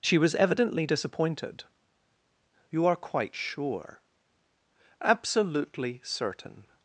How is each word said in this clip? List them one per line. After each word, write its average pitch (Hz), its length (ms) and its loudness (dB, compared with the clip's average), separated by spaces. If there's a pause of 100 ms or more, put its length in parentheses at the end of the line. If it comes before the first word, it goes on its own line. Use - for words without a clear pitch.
She - 160 4
was 156 180 4
evidently 185 520 2
disappointed. - 800 -4 (1080)
"You 160 160 2
are 175 100 4
quite - 380 -4
sure?" - 680 -6 (1000)
"Absolutely 147 1000 0
certain." 101 640 -8 (180)